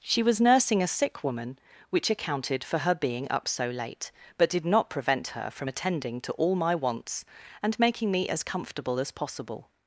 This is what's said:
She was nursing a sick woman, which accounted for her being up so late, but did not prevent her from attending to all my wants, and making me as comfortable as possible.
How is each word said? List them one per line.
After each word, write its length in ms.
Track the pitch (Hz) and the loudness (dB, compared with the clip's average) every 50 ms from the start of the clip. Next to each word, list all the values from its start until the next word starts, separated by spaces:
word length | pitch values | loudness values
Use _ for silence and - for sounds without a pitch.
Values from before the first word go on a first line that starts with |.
| - | -4
She 200 | - - 233 226 | -2 0 2 4
was 180 | 233 233 214 | 2 4 6
nursing 400 | 233 240 254 262 - - 220 190 | 6 8 8 6 6 4 4 2
a 60 | 180 | 4
sick 360 | 175 - - 285 - _ - - | 2 2 0 0 0 _ -4 -4
woman, 360 | 139 123 117 117 123 131 _ _ _ - - - _ | -4 -2 -2 -6 -8 -10 _ _ _ -20 -20 -8 _
which 180 | - 175 - - | 0 0 2 2
accounted 540 | 214 - - 160 147 135 127 - 139 131 - | -2 -2 -2 -2 -2 -2 0 -2 -2 -2 -2
for 160 | - - 156 | -2 -2 0
her 160 | 139 180 180 | 2 2 2
being 340 | 160 - 127 120 123 135 - | 2 0 -2 -2 -2 -2 -2
up 160 | 131 127 - | -2 -2 -2
so 220 | - - - 123 123 | -4 -4 -2 -2 -2
late, 420 | 123 123 117 117 - _ - - _ - - - - | -2 -4 -6 -8 -8 _ -12 -14 _ -20 -20 -20 2
but 120 | - 175 165 | 2 2 4
did 160 | - 180 151 | 4 -2 2
not 240 | 170 196 226 - _ | 4 4 4 2 _
prevent 400 | - 147 123 - 135 127 - - | -4 -2 2 2 0 0 0 -8
her 220 | - 117 107 110 | -8 -6 -8 -8
from 180 | - - 139 | -6 -6 -8
attending 540 | 135 131 - - 185 180 151 135 120 117 123 | -8 -6 -4 -2 -2 -2 -2 -2 -4 -6 -6
to 120 | - - - | -6 -6 -2
all 200 | - 156 180 190 | 0 2 2 2
my 220 | 180 165 170 175 | 2 2 0 0
wants, 480 | 165 135 123 117 - - - - - - _ - - - - - - - | 2 0 -2 -2 -4 -8 -10 -10 -10 -12 _ -20 -20 -20 -20 -10 -2 -2
and 140 | 214 220 - | -2 2 4
making 320 | 233 240 240 - 226 202 | 2 2 2 0 -2 0
me 160 | 190 185 185 - | 0 0 0 -2
as 160 | - 160 - | -2 -4 -4
comfortable 560 | - - - - - - - 127 131 123 127 | -4 -6 -6 -6 -6 -10 -6 -4 -2 -2 -2
as 100 | 139 - | -2 -4
possible. 580 | - - 147 - - - 117 110 110 - 117 _ _ _ _ | -4 -6 -8 -6 -6 -12 -10 -8 -10 -10 -12 _ _ _ _